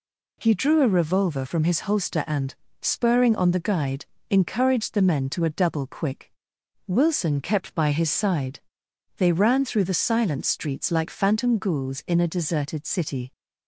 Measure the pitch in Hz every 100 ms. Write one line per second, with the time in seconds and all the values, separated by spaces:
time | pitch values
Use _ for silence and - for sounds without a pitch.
0 | _ _ _ _ 226 202 277 320 254 185
1 | 156 190 190 143 131 165 160 170 - 208
2 | - 160 - 147 135 - - _ - -
3 | 233 240 247 214 175 175 185 185 139 135
4 | - - _ 196 180 226 262 254 - 208
5 | 185 147 135 - 165 - 175 151 131 -
6 | 147 - - _ _ _ _ _ - 185
7 | 320 - 160 143 - 202 - - 151 143
8 | 160 - 202 165 131 131 _ _ _ _
9 | _ _ 175 170 214 269 269 220 185 180
10 | - 226 214 147 - - 151 135 - 165
11 | 160 - 196 214 247 226 196 151 135 135
12 | - 175 175 180 156 156 143 151 - -
13 | 156 131 127 _ _ _